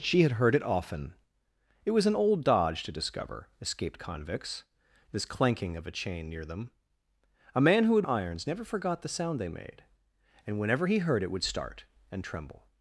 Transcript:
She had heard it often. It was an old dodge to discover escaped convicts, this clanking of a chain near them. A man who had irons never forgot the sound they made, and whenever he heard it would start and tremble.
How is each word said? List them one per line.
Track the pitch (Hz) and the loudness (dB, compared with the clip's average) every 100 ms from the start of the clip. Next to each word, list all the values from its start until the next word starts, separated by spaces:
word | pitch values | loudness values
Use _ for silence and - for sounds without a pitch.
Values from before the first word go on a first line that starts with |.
She | - 180 | 4 4
had | 160 | 4
heard | 113 123 | 6 4
it | 143 | 4
often. | - 90 - 80 71 - _ _ _ _ _ _ | 2 -2 -2 -8 -8 -14 _ _ _ _ _ _
It | - | 2
was | 220 202 | 4 4
an | |
old | 208 208 202 | 4 4 4
dodge | 135 110 82 80 | 4 4 4 0
to | - | -8
discover | 78 - - - 53 - _ | -6 -6 -6 -8 -10 -14 _
escaped | - - 87 - | -8 -4 -6 -6
convicts, | - 80 76 101 - - - _ _ _ _ | -10 -8 -6 -6 -6 -12 -14 _ _ _ _
this | 107 | -6
clanking | - - 127 113 90 82 | -6 0 2 2 -4 -6
of | |
a | 80 | -8
chain | - 101 85 80 | -8 -6 -6 -6
near | 80 | -8
them. | 78 85 120 _ _ _ _ _ _ _ - | -8 -8 -10 _ _ _ _ _ _ _ -4
A | 127 | 4
man | 147 214 | 6 6
who | 226 220 | 6 4
had | |
irons | 180 117 90 85 135 | 4 0 0 -4 -6
never | 185 220 | -6 -6
forgot | 208 185 170 | -4 -2 -4
the | 156 | -6
sound | - 170 147 | -6 -4 -4
they | 90 | -4
made, | - - - _ _ _ _ _ _ - | -8 -14 -18 _ _ _ _ _ _ -6
and | 104 | -2
whenever | 104 131 180 | 0 2 2
he | 214 | 2
heard | 170 113 | 2 2
it | 90 | 0
would | 92 | -2
start | - - 62 - - _ _ | -4 -4 -8 -12 -20 _ _
and | 98 | -10
tremble. | - 85 71 - _ _ | -8 -10 -10 -16 _ _